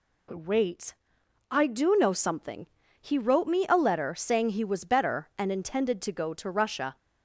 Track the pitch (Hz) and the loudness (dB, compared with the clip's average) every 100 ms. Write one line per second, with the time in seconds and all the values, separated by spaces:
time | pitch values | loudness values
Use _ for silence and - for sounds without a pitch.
0 | _ _ - 175 160 220 190 - - _ | _ _ -18 -14 0 2 2 -2 -14 _
1 | _ _ _ _ _ 269 294 220 320 415 | _ _ _ _ _ 0 0 2 2 4
2 | 220 180 185 160 - 98 - _ _ _ | 4 2 -2 -2 -8 -12 -14 _ _ _
3 | - 285 220 285 349 359 381 359 262 165 | -4 0 4 4 4 0 4 4 4 0
4 | 135 170 - 233 226 202 214 190 175 254 | -2 -4 0 2 2 -2 -4 -4 0 2
5 | 175 123 - - 196 190 180 269 254 208 | 2 -4 -6 -6 -2 -2 -4 -2 -2 -2
6 | 208 170 160 160 196 185 214 - 131 - | -4 -4 -6 -6 -4 -2 -2 -2 -8 -8
7 | _ _ | _ _